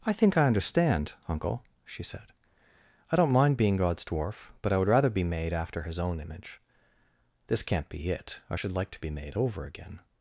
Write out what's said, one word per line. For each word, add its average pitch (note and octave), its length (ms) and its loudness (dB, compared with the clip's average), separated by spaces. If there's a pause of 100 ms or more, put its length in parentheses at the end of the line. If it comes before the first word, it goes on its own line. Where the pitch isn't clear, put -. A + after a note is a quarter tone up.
"I G#3+ 100 -2
think G3+ 220 4
I D3+ 120 6
understand, G#2+ 640 2 (140)
uncle," F2 360 -2 (200)
she - 200 -14
said. - 240 -10 (840)
"I E3 60 2
don't D3+ 160 4
mind C3+ 240 4
being G#2 180 4
God's F2 300 0
dwarf. E2 400 -6 (160)
But G2+ 100 0
I F#2+ 60 4
would F#2+ 100 4
rather C3 220 4
be G2 140 0
made E2 280 -2
after E2 300 -4
his E2 180 -6
own F2 220 -2
image; D2+ 400 -14 (880)
this A2+ 140 0
can't - 280 -2
be D#2 200 -6
it. - 300 -6 (100)
I F2+ 60 -4
should F#2 220 -6
like F#2+ 160 -2
to - 100 -16
be D#2+ 80 -8
made D2 260 -8
over G#2 300 -4
again." D#2+ 360 -16 (200)